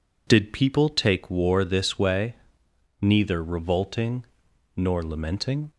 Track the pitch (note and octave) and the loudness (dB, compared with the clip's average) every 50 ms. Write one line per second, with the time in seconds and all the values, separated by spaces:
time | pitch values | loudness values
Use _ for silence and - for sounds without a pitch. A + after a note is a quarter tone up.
0 | _ _ _ _ _ _ B2 G#2+ F#2+ - - - C3+ C3+ - D3 D3+ D3+ D3+ - | _ _ _ _ _ _ 4 4 4 0 -2 0 0 0 2 2 0 0 0 0
1 | - A2 F#2+ F2+ - - F#2 F2+ F2 F2+ F#2 F#2+ G2 F2+ F#2 F#2+ F#2+ - - - | 2 2 0 0 -2 -6 -2 0 2 2 2 2 0 0 0 -2 -2 -2 -2 0
2 | G2 F#2+ F#2 F#2+ G#2+ A#2+ A#2 _ _ _ _ _ _ _ _ _ _ _ _ _ | 0 0 2 0 -2 -4 -8 _ _ _ _ _ _ _ _ _ _ _ _ _
3 | G2+ G2+ G#2 G#2+ G2+ - F2+ E2+ E2 E2 F2 E2+ E2 F2+ F2 F2+ G2 - - A#2+ | 2 4 4 4 4 2 -2 -4 -2 -4 -6 -6 -2 0 0 0 0 -2 -4 -4
4 | A2+ A#2 B2 B2+ A#2+ _ _ _ _ _ _ _ _ _ _ F#2+ F#2 F#2 F2+ F2 | -4 -4 -4 -8 -10 _ _ _ _ _ _ _ _ _ _ -4 -2 -2 -2 -2
5 | E2 D#2+ D#2 D#2 D#2 D#2 F2+ G#2 - B2+ C3+ D3 D3+ D3+ _ | -4 -6 -6 -6 -4 -4 -6 -4 -4 -6 -6 -6 -6 -8 _